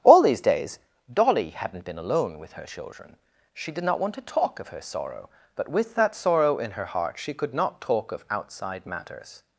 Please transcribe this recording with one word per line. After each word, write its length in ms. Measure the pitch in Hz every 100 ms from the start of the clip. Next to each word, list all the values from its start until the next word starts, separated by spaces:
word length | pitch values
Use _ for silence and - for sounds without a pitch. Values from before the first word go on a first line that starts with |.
All 180 | - 349
these 200 | 226 113
days 380 | 110 78 67 - _ _ _
Dolly 360 | 131 240 160 156
hadn't 340 | - - 90
been 140 | 90 82
alone 400 | 85 160 110 78
with 140 | 80
her 120 | -
children. 520 | - - - - - - _ _ _
She 180 | - -
did 120 | 156
not 160 | 175 -
want 160 | 202
to 60 | 240
talk 380 | - - - -
of 100 | -
her 120 | 76
sorrow, 480 | - 82 67 55 - _ _
but 140 | - -
with 240 | 170 226
that 200 | - 214
sorrow 440 | 220 185 165 147 143
in 140 | 113
her 140 | 98 95
heart 320 | 90 85 -
she 160 | -
could 200 | 143 143
not 260 | 135 185 -
talk 320 | - 113 -
of 120 | - -
outside 560 | 104 - - 95 95 90
matters. 560 | 90 - 57 53 - _